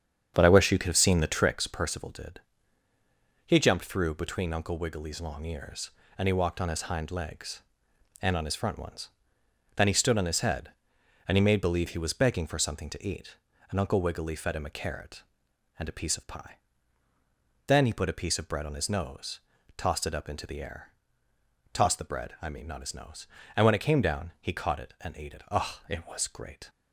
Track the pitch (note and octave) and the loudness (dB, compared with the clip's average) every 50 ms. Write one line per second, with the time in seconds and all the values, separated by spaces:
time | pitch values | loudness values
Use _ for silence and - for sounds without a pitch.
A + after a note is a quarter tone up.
0 | _ _ _ _ _ _ _ - E2+ F2 F#2 G2 - - G2 F2+ - F#2 E2 - | _ _ _ _ _ _ _ 6 8 10 10 10 8 8 2 0 0 0 2 4
1 | - G2 F2+ E2+ D2+ - - - - D#2 - - - - - - E2+ - - - | 6 6 6 6 4 2 2 2 2 2 2 -2 -6 -6 -4 -4 -4 -4 -4 -8
2 | - - - - - - - - _ _ _ _ _ _ _ _ _ _ _ _ | -10 -12 -12 -12 -14 -14 -14 -18 _ _ _ _ _ _ _ _ _ _ _ _
3 | _ _ _ _ _ _ _ _ _ - E3+ E3 - B2 F#2+ F2 - - - G2+ | _ _ _ _ _ _ _ _ _ 4 4 6 6 6 4 4 -2 -4 -2 0
4 | F2 D#2+ D#2 - F2 - - - F#2 E2+ D#2+ E2 D#2+ - F2 D#2+ E2+ D#2+ D#2+ D#2 | 0 0 0 -4 -6 -4 -2 -4 -2 -2 -2 -4 -4 -4 -4 -4 -4 -6 -6 -6
5 | D2+ D#2 D2+ - E2+ D#2+ D2 D2+ D#2 E2 D#2+ C#2+ - - C#2+ - - - _ _ | -8 -8 -8 -8 -8 -8 -8 -8 -8 -8 -8 -8 -10 -12 -10 -12 -12 -12 _ _
6 | _ _ _ - F#2+ F#2+ F#2 F#2 F2+ E2+ - - F#2+ E2+ D#2+ - - - F2 E2 | _ _ _ 0 0 2 4 4 2 0 0 -2 -2 -2 -2 -4 -4 -4 -4 -4
7 | D#2 D2+ F2 F2+ D#2+ D#2 - - - - - - _ _ _ _ _ _ _ _ | -4 -4 -6 -6 -6 -8 -10 -14 -14 -14 -14 -14 _ _ _ _ _ _ _ _
8 | _ _ _ - - F#2 F2+ E2 D#2 D2+ - - - G#2+ - - - - - - | _ _ _ -4 -2 0 0 0 -2 -4 -4 -4 -4 -4 -4 -6 -12 -12 -12 -14
9 | - - _ _ _ _ _ _ _ _ _ _ _ _ _ - G#2 G2+ F#2+ - | -16 -16 _ _ _ _ _ _ _ _ _ _ _ _ _ 2 2 4 4 4
10 | - C3+ A#2 G#2+ F#2 E2+ E2 - - A2 C#2+ B1 - - _ _ _ _ _ _ | 4 4 2 2 2 0 0 0 0 0 -2 -2 -6 -16 _ _ _ _ _ _
11 | _ _ _ _ _ - F#2 G2 G2 G#2 G#2+ G2+ F#2 F2 F2 F2 E2+ - - E2+ | _ _ _ _ _ 2 4 6 6 6 4 4 2 2 2 2 0 -2 -4 -4
12 | E2 D#2+ - _ C3+ B2 - F2+ D#2+ - - D#2 - - D2+ - D#2+ D2 - - | -4 -4 0 _ 2 2 2 0 -4 -4 -2 -2 -2 -4 -4 -8 -10 -12 -12 -8
13 | - G#2 F2 - - - - _ _ _ _ _ - _ - F#2+ G2 - A2 G2 | -6 -6 -6 -6 -10 -18 -20 _ _ _ _ _ -12 _ -2 -2 0 2 2 2
14 | F2 F2 E2+ - D#2+ D#2+ D#2+ - - F2 E2 D#2 D2 D2 _ - - F2 - - | 2 0 -2 -2 -6 -6 -6 -4 -4 -4 -4 -4 -8 -8 _ -8 -8 -8 -8 -8
15 | F2 - - - _ _ _ _ _ _ _ _ _ _ _ - E2+ - - - | -12 -16 -20 -20 _ _ _ _ _ _ _ _ _ _ _ -8 -8 -8 -8 -8
16 | E2+ D#2 - - _ - - D2+ - - - _ _ _ _ _ _ _ _ _ | -4 -4 -4 -6 _ -14 -16 -14 -16 -18 -20 _ _ _ _ _ _ _ _ _
17 | _ _ _ _ _ _ _ _ _ _ _ _ _ - C3+ C#3+ C#3 A#2 G#2 - | _ _ _ _ _ _ _ _ _ _ _ _ _ 4 6 6 6 4 2 0
18 | F#2+ E2+ E2 - - E2 - - D#2+ _ E2 D2 D2+ D2+ D2 C#2+ - - G#2 G2 | -2 -2 -2 -4 -2 -2 -2 -4 -4 _ -6 -6 -6 -6 -6 -6 -4 -2 -2 -2
19 | D2 C2 - - - - - - _ _ _ _ _ _ _ - - F#2+ D#2+ - | -4 -6 -10 -12 -12 -12 -12 -12 _ _ _ _ _ _ _ -2 -2 0 0 0
20 | - E2 D#2+ D2 - - D2 D2 - - D2+ C#2+ C#2 - - - - - _ _ | -2 -4 -4 -6 -6 -8 -10 -10 -10 -10 -10 -10 -10 -12 -12 -16 -18 -20 _ _
21 | _ _ _ _ _ _ _ _ _ _ _ _ _ _ _ - G#2+ F2 - - | _ _ _ _ _ _ _ _ _ _ _ _ _ _ _ 2 2 2 2 -2
22 | D#2+ - C#2 B1+ A#1+ - - - - D#2 C#2+ A#1+ D2 D#2+ D2+ C2+ C#2 - - C2+ | -4 -8 -8 -8 -8 -10 -12 -10 -8 -8 -8 -8 -10 -10 -10 -10 -10 -12 -12 -12
23 | - - - - - _ - - - - - G#2+ G#2+ A2 A2 G2+ - C#3+ D#3 D3 | -14 -16 -16 -18 -18 _ -20 -20 -20 -6 2 6 6 6 6 4 2 2 2 4
24 | A2 E2 D2 C#2 D#2+ E2+ - _ _ - F2 - - F2 D2+ C2 A#1+ - - _ | 4 2 0 -2 -6 -12 -14 _ _ -6 -6 -2 -2 -2 -4 -4 -6 -16 -18 _
25 | - D#2+ D2+ - D2+ C#2+ - - - - - F#2+ - - - - - - E2 E2 | -12 -10 -10 -10 -12 -12 -14 -16 -12 -2 -2 -2 -2 -2 -8 -14 -8 -8 -8 -8
26 | - - - - - - _ - - - - _ - - _ _ _ _ | -8 -12 -6 -6 -6 -6 _ -12 -14 -14 -14 _ -20 -20 _ _ _ _